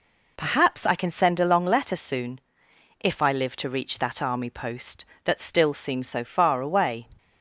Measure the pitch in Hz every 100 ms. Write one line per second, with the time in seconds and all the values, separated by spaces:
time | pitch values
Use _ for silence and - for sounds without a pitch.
0 | _ _ _ - 151 262 349 - - 180
1 | 180 - 180 175 175 175 180 240 - 175
2 | - 131 123 127 _ _ _ _ _ _
3 | 196 - 147 139 131 - 139 131 - -
4 | 123 - 139 123 120 - 123 123 - -
5 | - _ - - - 175 156 143 - 131
6 | 127 131 120 - 170 127 139 190 156 117
7 | 117 - _ _